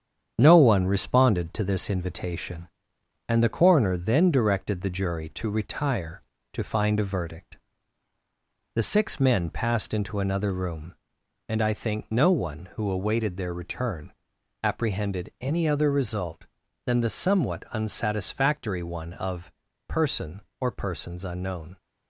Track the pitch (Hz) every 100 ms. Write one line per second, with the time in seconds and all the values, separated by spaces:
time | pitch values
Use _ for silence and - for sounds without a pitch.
0 | _ _ _ - 143 170 131 98 92 98
1 | - 127 131 90 85 - 98 95 - 95
2 | 90 - 90 87 - 85 85 _ _ _
3 | _ _ - 117 113 - 180 160 101 90
4 | 92 127 180 139 107 98 - 92 95 90
5 | 95 82 80 - 110 107 - - 147 117
6 | 80 87 _ _ _ - 104 110 104 107
7 | 101 95 82 82 _ - _ _ _ _
8 | _ _ _ _ _ _ _ - - 208
9 | 208 - 131 107 85 - 117 117 - 107
10 | 98 101 98 95 101 92 90 80 80 -
11 | _ _ _ _ - 110 110 107 110 107
12 | - 110 165 165 85 73 87 - 104 92
13 | 101 113 110 92 90 87 87 - 123 82
14 | 76 _ _ _ _ _ 107 - 113 98
15 | 101 92 87 _ 131 170 160 147 151 143
16 | 120 110 87 - - _ _ _ - 120
17 | 117 - 180 202 110 85 - 110 107 -
18 | 107 107 - - 135 147 113 92 85 85
19 | 82 87 95 90 - _ _ _ - 160
20 | 151 - 80 92 - _ 127 - 101 85
21 | - 87 95 87 92 90 80 92 _ _